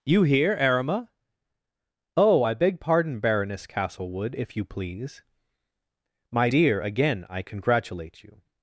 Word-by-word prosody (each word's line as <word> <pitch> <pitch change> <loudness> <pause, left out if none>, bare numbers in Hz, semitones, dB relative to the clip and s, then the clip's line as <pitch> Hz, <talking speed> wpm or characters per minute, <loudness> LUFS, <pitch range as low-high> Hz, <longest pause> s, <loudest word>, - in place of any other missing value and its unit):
"You 180 +8 +5
here, 145 +5 +4
Erema! 145 - +1 1.1
Oh, 205 +1 +6
I 115 - +1
beg 175 - +1
pardon 165 -6 0
Baroness 100 -3 -1
Castlewood, 95 +6 -6
if 125 -3 -8
you 105 -3 -4
please. 100 +7 -10 1.1
My 120 0 +2
dear, 135 -3 +4
again 105 - -1
I 95 0 -7
congratulate 100 -4 -3
you." 105 -3 -26
120 Hz, 125 wpm, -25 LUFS, 100-150 Hz, 1.1 s, Oh